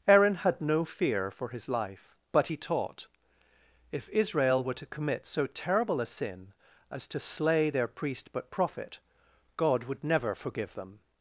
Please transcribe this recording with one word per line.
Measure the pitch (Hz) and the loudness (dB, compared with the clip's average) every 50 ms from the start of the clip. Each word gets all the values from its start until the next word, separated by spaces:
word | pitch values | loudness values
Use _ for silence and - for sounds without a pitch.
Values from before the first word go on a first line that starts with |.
| _ | _
Aaron | - 202 196 202 208 202 | 8 8 8 8 6 2
had | 170 - 190 170 - | 2 2 0 0 2
no | 156 147 156 160 170 | 0 0 2 0 0
fear | - - - 180 147 110 98 95 98 | -2 -2 -2 0 0 2 0 -2 -2
for | - - 127 113 | -4 -8 -10 -8
his | 123 117 - - | -8 -10 -4 -2
life, | 127 117 107 95 98 - - - _ _ _ _ | -2 -2 -2 -4 -8 -16 -20 -20 _ _ _ _
but | - 151 143 | 2 2 2
he | - 160 | 2 -6
taught: | 143 - - 170 135 101 - - - - _ _ _ _ _ _ _ _ _ _ _ _ _ _ _ _ _ | -8 -4 -2 -2 -2 -2 -4 -8 -16 -20 _ _ _ _ _ _ _ _ _ _ _ _ _ _ _ _ _
"If | - 143 - - | -10 -10 -10 -2
Israel | - 220 220 - - 156 135 131 131 131 | 0 0 0 2 2 2 4 4 4 4
were | 127 127 123 | 2 -2 -4
to | - 151 | -6 -8
commit | _ - 147 151 147 127 - - | _ -8 -4 -2 -2 -2 -4 -6
so | - - 156 139 | -6 -4 -2 -2
terrible | 135 - - - 175 185 214 240 214 175 131 | -2 -4 -8 -2 0 0 2 2 0 -2 -2
a | 117 | -2
sin | - - - 135 107 92 92 92 98 - _ _ _ - _ _ _ | -2 -4 -4 -4 -6 -8 -12 -16 -20 -20 _ _ _ -20 _ _ _
as | 131 135 - - | -12 -12 -10 -8
to | - 143 | -6 -4
slay | - - - - 156 156 165 160 156 151 | -2 -2 -2 0 2 2 4 4 2 2
their | 135 131 120 | 2 0 -2
priest | 117 _ - - 143 131 - - - | -2 _ -6 -6 -4 -4 -6 -10 -8
but | - 127 - _ | -8 -8 -8 _
prophet, | - - 185 156 - - 107 - - - _ _ _ _ _ _ _ _ _ _ _ | 0 0 0 0 0 -10 -12 -12 -14 -20 _ _ _ _ _ _ _ _ _ _ _
God | - 165 156 131 120 120 | 0 2 2 2 2 0
would | 123 135 - - | -4 -8 -6 -2
never | 151 165 151 123 110 95 | 0 0 2 2 0 -4
forgive | - - 120 - 113 107 - - | -4 -6 -8 -6 -6 -6 -6 -8
them." | 107 95 95 101 107 _ _ _ _ | -12 -12 -12 -14 -20 _ _ _ _